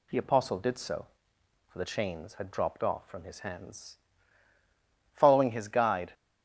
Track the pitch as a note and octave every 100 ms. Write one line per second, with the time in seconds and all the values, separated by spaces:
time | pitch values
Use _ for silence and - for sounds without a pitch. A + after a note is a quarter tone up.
0 | _ B2+ - C3 - F#2+ A#2 B2+ - F2
1 | - _ _ _ _ _ _ F2 F2+ -
2 | G2 E2 E2 - F#2+ G2+ E2 - G#2+ E2
3 | - F#2+ F2+ - G#2 F2+ F#2+ - - -
4 | _ _ _ _ _ _ _ _ _ _
5 | _ - D3 C3+ C3 A2+ G2 A#2+ A2+ F#2
6 | F2 - _ _